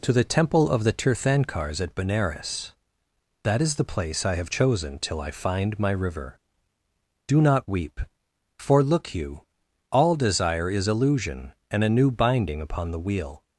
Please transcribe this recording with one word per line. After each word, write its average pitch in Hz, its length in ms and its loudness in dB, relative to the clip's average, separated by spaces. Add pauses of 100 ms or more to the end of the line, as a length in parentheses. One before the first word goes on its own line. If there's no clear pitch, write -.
"To - 100 -2
the 120 120 4
Temple 160 440 2
of 113 160 0
the 107 100 2
Tirthankars 117 840 0
at 90 140 -4
Benares. 95 800 -4 (720)
That 113 180 0
is 156 140 0
the - 80 -2
place - 420 -4
I 95 80 0
have 87 160 -4
chosen 87 500 0
till 80 220 -6
I 73 100 -6
find 98 480 -2
my 101 140 0
River. 82 480 -4 (880)
Do 151 140 4
not 139 260 4
weep; 85 320 -4 (580)
for, 139 240 4
look 156 320 0
you, 73 280 -8 (500)
all 165 240 4
Desire 90 540 0
is 98 180 0
Illusion 107 640 0 (180)
and 107 140 2
a 107 60 4
new 127 200 4
binding 110 520 0
upon 85 300 -4
the 82 80 -6
Wheel. 87 440 -4 (160)